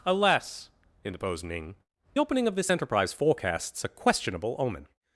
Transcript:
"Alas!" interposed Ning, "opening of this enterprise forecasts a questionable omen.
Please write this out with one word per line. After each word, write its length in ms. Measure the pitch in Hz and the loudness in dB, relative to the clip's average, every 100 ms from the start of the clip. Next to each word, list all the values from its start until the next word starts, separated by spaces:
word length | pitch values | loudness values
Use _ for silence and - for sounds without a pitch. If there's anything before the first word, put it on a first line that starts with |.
"Alas!" 680 | 185 190 202 151 - - - _ _ _ | 2 4 6 4 0 -14 -16 _ _ _
interposed 400 | 107 90 95 85 | -10 -4 -4 -4
Ning, 320 | 85 85 80 98 _ _ _ 277 | -6 -8 -8 -16 _ _ _ -2
"opening 280 | 294 262 233 | 0 0 0
of 80 | |
this 160 | 190 185 | 0 0
enterprise 440 | 180 139 107 95 | 0 2 2 2
forecasts 720 | - 147 143 92 82 - - | 2 2 2 0 -4 -6 -8
a 40 | - | -10
questionable 680 | - 240 - - 90 107 139 | 0 0 2 -2 -4 -4 -2
omen. 300 | 131 78 71 _ _ | -4 -4 -12 _ _